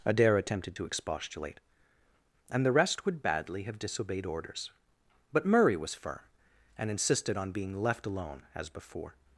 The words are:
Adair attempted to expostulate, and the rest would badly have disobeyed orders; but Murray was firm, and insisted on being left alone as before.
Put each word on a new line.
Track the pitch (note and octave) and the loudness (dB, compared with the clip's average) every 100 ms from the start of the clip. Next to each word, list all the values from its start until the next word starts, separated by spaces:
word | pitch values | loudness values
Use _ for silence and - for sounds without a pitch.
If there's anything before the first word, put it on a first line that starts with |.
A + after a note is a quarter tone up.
Adair | - A2+ A2+ G#2 | 2 6 6 6
attempted | - G#2 F2+ | 2 -4 -4
to | - | -8
expostulate, | E2 - - D2+ - - D2+ - _ _ _ _ _ _ _ _ - | -6 -6 -4 -6 -6 -8 -10 -12 _ _ _ _ _ _ _ _ -4
and | B2+ | 2
the | C3 | 4
rest | C3+ F3+ - | 4 4 0
would | G3+ E3 | -2 -2
badly | F#2+ D#2 D#2 F#2+ | 0 0 -2 -8
have | G2+ G#2+ | -8 -8
disobeyed | G#2 - G2 F#2+ | -6 -6 -4 -4
orders; | F#2 D#2+ D#2+ - - _ _ _ _ _ _ | -4 -6 -6 -12 -14 _ _ _ _ _ _
but | D3+ | 0
Murray | F#3+ A#3 F#3+ F2 | 4 6 6 4
was | D#2 | -4
firm, | - - C2+ _ _ _ _ _ - | -8 -8 -10 _ _ _ _ _ -6
and | A2 | -4
insisted | G#2 - C3+ - G2+ | -2 2 2 2 -2
on | F#2+ | -2
being | G2 F#2+ F#2+ | -4 -4 0
left | A2+ A#2 G#2+ | 0 0 -2
alone | F#2+ E2 C2+ - | -4 -6 -10 -12
as | D#2+ D#2+ | -10 -10
before. | - - F2 E2 _ _ | -12 -12 -10 -12 _ _